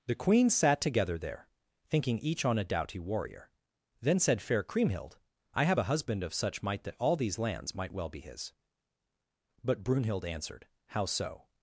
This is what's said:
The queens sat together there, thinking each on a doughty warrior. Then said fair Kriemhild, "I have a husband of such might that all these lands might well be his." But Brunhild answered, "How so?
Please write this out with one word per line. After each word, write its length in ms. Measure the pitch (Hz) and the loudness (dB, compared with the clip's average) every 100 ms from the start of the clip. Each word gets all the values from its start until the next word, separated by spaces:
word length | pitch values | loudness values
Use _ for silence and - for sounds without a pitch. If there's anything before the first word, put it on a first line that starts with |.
| - | -4
The 80 | |
queens 400 | 120 - 226 247 | 0 4 6 6
sat 260 | - 151 143 | 6 4 4
together 360 | 151 117 90 85 | 2 2 2 -2
there, 300 | 78 - - _ _ _ _ | -4 -8 -14 _ _ _ _
thinking 300 | 156 131 113 | 0 2 0
each 240 | 151 165 | -2 0
on 140 | 131 113 | 0 0
a 60 | |
doughty 360 | 95 87 78 92 | 0 -2 -2 -6
warrior. 520 | 85 107 76 50 - _ _ _ _ _ | -4 -4 -4 -10 -20 _ _ _ _ _
Then 180 | 123 180 | 2 4
said 220 | - 113 | 4 2
fair 220 | - 113 | 2 0
Kriemhild, 560 | - 220 208 87 65 - _ _ _ | 2 0 0 0 -6 -16 _ _ _
"I 120 | - | 0
have 140 | 151 175 | 2 2
a 140 | 92 | 2
husband 320 | 151 - 101 | -2 0 -2
of 100 | 87 | -2
such 300 | - 104 - | -2 -4 -2
might 220 | 101 101 | -4 -4
that 120 | - - | -6 -2
all 180 | 127 165 | 0 2
these 220 | 113 90 | 0 -2
lands 360 | 113 90 - | -2 -4 -6
might 180 | - 92 | -6 -6
well 160 | 95 82 | -4 -6
be 120 | 76 | -8
his." 320 | - 58 - _ _ _ _ _ _ _ _ _ _ _ | -12 -12 -14 _ _ _ _ _ _ _ _ _ _ _
But 200 | 117 110 | -2 -2
Brunhild 420 | 101 131 113 98 | 2 2 2 -2
answered, 440 | 87 80 - - - _ _ | -4 -6 -8 -14 -20 _ _
"How 180 | 107 | -4
so? 440 | 95 - 98 - _ _ | -2 -2 -6 -8 _ _